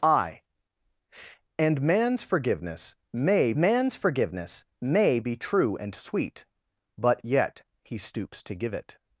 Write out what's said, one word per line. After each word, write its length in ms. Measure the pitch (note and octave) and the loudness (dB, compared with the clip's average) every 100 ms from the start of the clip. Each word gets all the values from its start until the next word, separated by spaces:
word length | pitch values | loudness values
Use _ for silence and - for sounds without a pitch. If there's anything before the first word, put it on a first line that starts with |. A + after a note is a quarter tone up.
I 380 | D#3+ C#3+ E2+ D#2 _ _ _ _ _ _ _ - - - _ - | 4 4 0 -8 _ _ _ _ _ _ _ -20 -20 -20 _ 0
And 200 | D#3 C#3+ | 2 2
man's 440 | C#3+ G3 A#3+ B3 | 2 2 2 -2
forgiveness 720 | - E3+ B2 F#2 F2 D#2+ - - _ | 0 0 0 -2 -4 -8 -12 -14 _
may 400 | A#2 D3 G3+ B2 | -2 2 4 2
man's 420 | A#2 F3 A#3+ C4 - | 4 2 2 0 0
forgiveness 680 | F#3+ C3 G2 F2+ E2+ - _ _ | 0 2 0 -2 -8 -12 _ _
may 380 | B2 F3+ G3 A#2+ | 0 2 4 2
be 180 | A#2 A#2 | -2 -6
true 400 | - G3+ B2+ F#2+ | -2 2 2 -2
and 200 | G#2 - | -8 -10
sweet, 480 | - G#3 G2+ - - _ _ _ _ - | -6 -4 -4 -8 -20 _ _ _ _ 0
But 240 | A#2+ B2 | 0 2
yet 400 | A#2 C3+ G2+ - _ _ | 2 0 0 -4 _ _
he 160 | _ A2 | _ -8
stoops 420 | - A#2 F#2+ - | -6 -6 -8 -10
to 100 | - | -12
give 180 | F#2 A2+ | -6 -6
it. 260 | G2 - - _ _ | -6 -10 -20 _ _